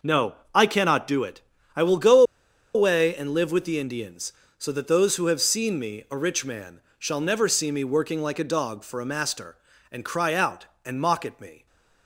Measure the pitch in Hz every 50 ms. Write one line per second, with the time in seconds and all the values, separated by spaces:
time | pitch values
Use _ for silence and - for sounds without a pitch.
0 | - 151 156 143 120 101 - - _ _ - 185 220 214 - 208 196 170 151 131
1 | - - 143 139 113 92 - - _ _ _ _ _ _ _ 147 165 180 185 175
2 | 147 220 247 262 254 - _ _ _ _ _ _ _ _ - 220 202 196 175 165
3 | 160 165 175 - 143 143 147 165 175 151 165 180 180 175 160 151 139 127 123 117
4 | 110 95 87 87 - - _ _ _ _ _ _ - 151 139 143 127 - 160 180
5 | 196 196 - - 175 170 165 139 - - - 220 226 220 196 143 120 107 104 107
6 | - _ 139 139 151 180 175 - 135 135 120 107 95 90 85 87 _ _ _ _
7 | - - 156 143 151 175 214 220 226 180 - - 160 147 147 143 135 127 135 156
8 | 156 - 160 156 151 147 147 - 160 131 165 160 139 113 107 104 - - - 123
9 | 120 131 143 151 151 139 - - 98 85 - _ _ _ _ _ _ _ - 123
10 | 113 - - 170 175 160 156 185 185 131 92 - - _ _ _ _ 123 127 131
11 | 151 170 170 165 - 117 - _ 107 87 78 80 _ _ _ _ _ _ _ _
12 | _